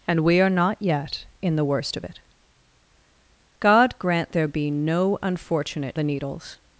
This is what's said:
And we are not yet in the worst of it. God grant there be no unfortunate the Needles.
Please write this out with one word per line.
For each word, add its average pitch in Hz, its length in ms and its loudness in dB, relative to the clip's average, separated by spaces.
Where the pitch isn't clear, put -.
And 165 140 2
we 170 200 4
are 190 80 4
not 185 300 2
yet 160 460 -4
in 170 140 0
the 151 100 0
worst 139 300 -2
of 87 100 -8
it. 87 180 -14
God 226 380 4
grant 170 340 -2
there 160 140 0
be 147 240 -2
no 165 500 0
unfortunate 156 760 -4
the 156 100 -2
Needles. 139 540 -6